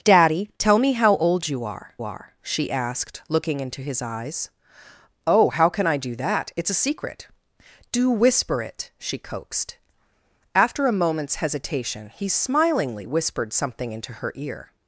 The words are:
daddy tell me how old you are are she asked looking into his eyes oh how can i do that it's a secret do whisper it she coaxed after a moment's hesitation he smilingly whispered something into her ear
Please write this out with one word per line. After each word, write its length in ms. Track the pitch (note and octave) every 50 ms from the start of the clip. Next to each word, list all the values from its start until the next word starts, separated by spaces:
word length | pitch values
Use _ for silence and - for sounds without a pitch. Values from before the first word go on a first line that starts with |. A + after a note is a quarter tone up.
| _
daddy 460 | A3 G3 F3+ E3 D#3 D#3+ F3 G#3 - _
tell 220 | _ - G#3+ G#3 A3
me 140 | C4 C#4 B3+
how 220 | A3+ A#3 G#3+ G3+
old 300 | - E3+ F3 F3+ F3+ -
you 160 | D3+ C#3+ B2 A#2
are 320 | G#2+ F#2+ - - - _ -
are 320 | A#2 G#2+ F#2+ - - - _ _
she 300 | _ - - - D3 -
asked 500 | A#2+ C3 B2 A#2+ A#2+ - - - - - -
looking 320 | _ D#3 D#3+ - D#3+ C#3+ C#3
into 220 | C3+ B2+ - -
his 200 | C3 C#3+ C3 -
eyes 480 | C3 A#2 A2+ A2+ A#2 C#3 E3 - - - _ _ _ _ _ - - - - - _ _ _ _ _
oh 220 | E3 F3+ A3 G#3 B2+
how 200 | - D#3+ D#3+ F3
can 160 | - G#3 G3
i 120 | E3+ D3+
do 180 | C#3 C3 B2+ A#2+
that 360 | A#2 B2+ D#3+ G#3 E3 - - -
it's 140 | - E3 -
a 40 | F#3+
secret 540 | - - C4+ D4+ - - - - - - - _ _ _ _ _ _ _ - - _ - _
do 180 | - A#3+ B3 B3+
whisper 520 | B3 G#3 A3 B3+ A#3+ - - - D#3 A#2+
it 300 | A2+ - - - - - _
she 200 | _ - - -
coaxed 600 | - - - - G2 - _ - - - - - _ _ _ _ _ _ _ _ _ _ _ _ _ _ _ _
after 320 | F#3+ G#3+ B3 - - C#4
a 40 | C4
moment's 440 | G#3+ F#3+ F3 E3 D#3+ D#3+ D3 C#3+ -
hesitation 760 | - F3+ D3 C#3+ C#3 - - D3+ C3+ A#2 - - G#2+ G#2+ G#2
he 180 | - - G3+ G3
smilingly 760 | - - - - B3+ D4+ D#4+ E4+ D#4+ A#3+ D3+ B2+ A2+ G#2 F#2+
whispered 480 | G2+ C3+ D#3+ D#3 - _ - A#2 A2 -
something 380 | - D3 C3 - - B2+ A#2
into 220 | G#2+ A2 - - A2+
her 180 | - - A2+ -
ear 360 | C3 D3 C#3+ G2+ - - _ _ _ _